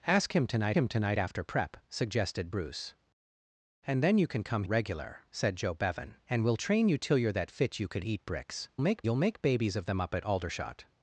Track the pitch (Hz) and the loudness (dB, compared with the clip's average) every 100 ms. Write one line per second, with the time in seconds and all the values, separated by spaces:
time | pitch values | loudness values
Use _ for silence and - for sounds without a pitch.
0 | - 196 - 175 120 117 107 107 127 117 | 4 2 4 0 2 0 2 2 2 2
1 | 104 104 90 - 85 143 87 - _ - | 2 2 0 -4 -4 -4 -4 -8 _ -6
2 | 117 113 98 - 87 98 76 - - _ | -2 0 0 -4 -4 -4 -4 -8 -12 _
3 | _ _ _ _ _ _ _ _ - 131 | _ _ _ _ _ _ _ _ -2 2
4 | 156 214 170 120 - 110 95 113 104 80 | 4 4 4 0 0 -2 2 0 0 -6
5 | - - _ - 113 92 98 85 95 - | -8 -12 _ -2 -2 0 -4 0 -2 -2
6 | - - _ 120 113 113 - 214 220 143 | -10 -16 _ 2 2 0 2 2 4 2
7 | - 139 117 98 85 - 135 - 95 101 | 2 2 2 0 -4 -2 -2 0 -4 -4
8 | 98 107 - 80 - - - - 151 226 | -4 -6 -4 -8 -6 -12 -10 -2 -2 0
9 | 113 123 190 - 147 123 110 98 90 95 | 0 2 0 0 0 2 0 -2 -2 -2
10 | 90 92 104 95 90 - - - - _ | 0 -2 0 -2 -2 -6 -8 -10 -20 _